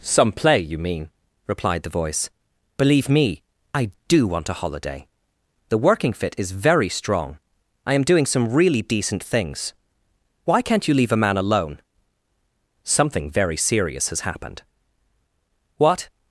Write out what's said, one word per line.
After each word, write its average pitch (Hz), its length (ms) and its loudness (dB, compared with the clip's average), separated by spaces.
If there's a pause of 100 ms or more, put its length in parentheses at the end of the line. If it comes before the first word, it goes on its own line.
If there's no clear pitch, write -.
"Some 120 300 2
play, 151 280 2
you 80 180 -6
mean," 80 320 -4 (380)
replied 92 360 -2
the - 60 -10
voice. 80 400 -4 (480)
"Believe 139 300 2
me, 135 360 0 (300)
I 120 180 -4 (160)
do 151 200 4
want 82 220 -4
a 95 40 -4
holiday. 73 540 -8 (640)
The 113 80 2
working 156 340 2
fit - 260 -6
is 92 140 -6
very 107 380 2
strong. 78 480 -4 (480)
I 131 80 0
am 139 100 2
doing 160 220 4
some 120 260 0
really 147 300 4
decent 104 420 -4
things. 90 500 -4 (680)
Why 196 180 2
can't 220 260 0
you 151 60 2
leave 127 180 2
a 113 60 2
man 101 200 2
alone?" 95 440 -2 (1000)
"Something 90 480 -2
very 90 240 0
serious 82 540 -2
has 82 120 -6
happened." - 420 -10 (1120)
"What?" 156 320 2 (220)